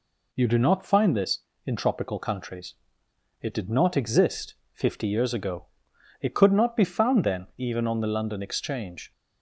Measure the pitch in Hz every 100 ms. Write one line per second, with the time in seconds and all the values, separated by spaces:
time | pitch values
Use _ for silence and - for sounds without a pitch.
0 | _ _ _ - 120 117 127 185 - 202
1 | 214 110 92 - _ _ - 120 113 -
2 | 98 101 - 101 - 90 - _ _ _
3 | _ _ _ _ 113 - 92 117 180 147
4 | 113 123 185 - - _ _ - 123 -
5 | 104 104 123 113 95 87 - _ _ _
6 | _ _ 131 - 196 196 233 - 185 -
7 | 226 262 110 92 95 - 123 117 117 113
8 | 110 107 110 101 98 - - 135 95 87
9 | - _ _ _